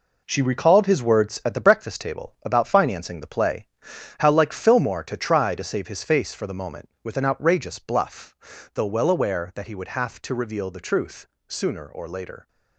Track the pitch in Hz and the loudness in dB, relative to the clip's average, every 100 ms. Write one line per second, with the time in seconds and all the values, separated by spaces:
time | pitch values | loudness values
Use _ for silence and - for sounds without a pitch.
0 | _ _ - - 127 123 165 190 190 175 | _ _ -6 -2 0 2 6 6 6 0
1 | 117 110 107 - 120 110 - - - - | 4 4 4 -2 -4 4 4 4 0 -10
2 | 85 78 - _ 107 120 113 196 156 90 | -8 -8 -12 _ 0 0 4 4 4 -2
3 | - 85 - - 101 - _ _ - - | -8 -12 -8 -2 0 -2 _ _ -20 -20
4 | - - 151 151 151 - - 240 123 90 | -20 2 4 6 2 2 4 6 4 -4
5 | - 104 - 160 110 90 - 104 95 101 | -8 -8 0 0 2 -2 -4 -6 -6 -10
6 | - 156 107 - 101 92 90 71 - _ | 0 0 0 -10 -8 -6 -8 -10 -18 _
7 | 113 131 135 135 151 180 - - - 117 | -8 -2 -2 0 0 0 -4 -12 -4 -2
8 | 76 - - _ - - - - 104 110 | -2 -10 -20 _ -20 -20 -10 -4 -2 0
9 | 147 175 113 92 90 - 95 98 92 131 | 0 0 0 -2 -6 -10 -10 -10 -8 -6
10 | 123 - - 123 117 107 95 87 - 190 | -6 -8 -8 -6 -4 -4 -6 -8 -2 -2
11 | 104 - - _ _ - 185 92 73 - | -2 -12 -20 _ _ -6 -4 -6 -10 -12
12 | 82 92 92 - _ _ _ | -10 -10 -10 -14 _ _ _